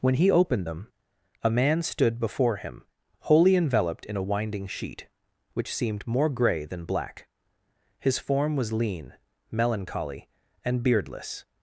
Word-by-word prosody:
When 130 0 +3
he 185 +8 +5
opened 135 - +3
them, 80 +5 -8 0.5
a 115 - +3
man 140 +8 +3
stood 115 -7 +1
before 115 0 +1
him, - - -11 0.4
wholly 170 +5 +7
enveloped 120 - +1
in 105 - -6
a 95 - -1
winding 100 +1 -2
sheet, 95 - -8 0.5
which - - -3
seemed 105 -3 -3
more 130 +6 +2
grey 120 - +1
than 85 +2 -8
black. - - -5 0.7
His 135 -1 +2
form 145 +2 0
was 120 -5 -1
lean, 105 -8 -3 0.4
melancholy, 100 - -2 0.4
and 125 0 0
beardless. 120 -5 -1
115 Hz, 145 wpm, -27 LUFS, 100-135 Hz, 0.7 s, wholly